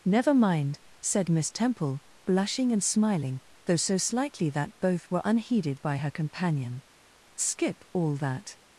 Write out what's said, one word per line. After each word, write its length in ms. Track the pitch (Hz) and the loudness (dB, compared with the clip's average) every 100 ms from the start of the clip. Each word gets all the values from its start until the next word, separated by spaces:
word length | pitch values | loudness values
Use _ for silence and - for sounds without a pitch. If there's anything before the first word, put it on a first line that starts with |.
"Never 280 | 190 214 277 | 4 4 4
mind," 460 | 277 214 165 143 147 - - | 4 4 4 0 -4 -12 -10
said 280 | - 208 170 | -2 0 2
Miss 220 | 165 151 | 2 0
Temple, 500 | - 240 240 147 135 - - | -2 -2 0 -2 -4 -10 -10
blushing 460 | - 185 202 - 254 | 0 0 0 0 0
and 100 | 220 | 2
smiling, 600 | - 214 214 185 131 131 - - | 0 2 2 0 -2 -6 -10 -10
though 140 | - 170 | -2 0
so 180 | - 190 | 2 0
slightly 520 | - 240 285 - 160 | 0 -2 -4 -2 -2
that 280 | 147 143 - | -2 -4 -2
both 320 | 185 175 - | -2 -2 -2
were 120 | 175 | -2
unheeded 560 | 196 226 - 233 156 139 | 0 0 0 -2 0 -4
by 160 | 156 | -4
her 160 | 139 147 | -2 -4
companion; 720 | - 151 - 180 147 123 127 - - - - - - | -4 -6 -2 -2 -2 -4 -10 -14 -20 -20 -20 -20 -6
"skip 480 | - - 311 - - | -6 -2 -4 -4 -6
all 240 | 185 160 143 | -2 -2 0
that." 400 | 143 131 - - - | -2 -4 -10 -20 -20